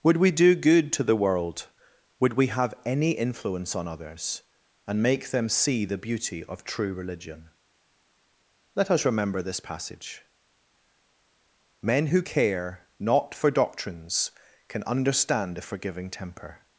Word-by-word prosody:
Would 165 Hz, +1 st, +6 dB
we 190 Hz, +2 st, +6 dB
do 175 Hz, +2 st, +7 dB
good 160 Hz, -2 st, +5 dB
to 140 Hz, -, +3 dB
the 110 Hz, -, +4 dB
world? 90 Hz, -6 st, -1 dB, 0.5 s
Would 130 Hz, -2 st, +3 dB
we 135 Hz, +2 st, +4 dB
have 125 Hz, -3 st, -1 dB
any 145 Hz, +7 st, +1 dB
influence 105 Hz, -, -3 dB
on 85 Hz, -2 st, -4 dB
others, 80 Hz, 0 st, -6 dB, 0.5 s
and 105 Hz, +1 st, -1 dB
make 130 Hz, +3 st, +2 dB
them 125 Hz, -3 st, 0 dB
see 115 Hz, 0 st, +3 dB
the 100 Hz, 0 st, -4 dB
beauty 105 Hz, -5 st, -4 dB
of -, -, -12 dB
true 100 Hz, -3 st, -3 dB
religion? 85 Hz, -3 st, -11 dB, 1.2 s
Let 195 Hz, 0 st, +1 dB
us 170 Hz, -5 st, +3 dB
remember 100 Hz, -5 st, 0 dB
this 95 Hz, 0 st, -4 dB
passage. -, -, -10 dB, 1.6 s
Men 130 Hz, +8 st, +2 dB
who 180 Hz, +5 st, +3 dB
care 90 Hz, -, -1 dB
not -, -, +2 dB
for -, -, +2 dB
doctrines, 85 Hz, 0 st, -1 dB, 0.4 s
can -, -, -5 dB
understand 125 Hz, -8 st, +1 dB
a -, -, -7 dB
forgiving 95 Hz, 0 st, -8 dB
temper. 95 Hz, -1 st, -13 dB
105 Hz, 140 wpm, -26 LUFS, 90-135 Hz, 1.6 s, do